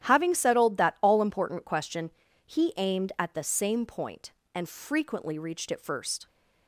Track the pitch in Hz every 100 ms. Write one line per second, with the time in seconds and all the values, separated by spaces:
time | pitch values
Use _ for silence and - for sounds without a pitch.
0 | - 277 359 349 254 240 233 196 170 -
1 | 202 214 208 196 180 175 - 160 - 170
2 | 165 _ _ _ _ - 330 - 190 185
3 | 190 - 175 - 156 - 202 226 233 -
4 | 131 85 - _ _ 180 170 - - 302
5 | 302 185 156 156 165 165 - 135 - 135
6 | - - - _ _ _